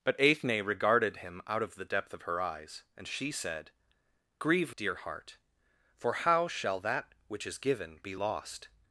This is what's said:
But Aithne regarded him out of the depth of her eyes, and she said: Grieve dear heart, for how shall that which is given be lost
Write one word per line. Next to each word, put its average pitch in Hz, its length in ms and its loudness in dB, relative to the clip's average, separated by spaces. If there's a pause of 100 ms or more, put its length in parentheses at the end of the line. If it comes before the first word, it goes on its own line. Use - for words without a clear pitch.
But - 140 2
Aithne 135 480 4
regarded 107 520 4
him 90 300 -10
out 110 140 -2
of 110 140 -4
the 95 100 -10
depth 98 280 -2
of 90 100 -14
her 87 180 -2
eyes, 78 420 -6 (140)
and 95 100 -12
she - 240 -6
said: 80 400 -6 (680)
Grieve 165 360 2
dear 95 200 -2
heart, - 420 -10 (580)
for 117 180 0
how 170 340 4
shall 98 320 -2
that 113 340 -2 (140)
which 104 180 -6
is 92 120 -6
given 95 440 -2
be 98 140 -8
lost 98 560 -4 (200)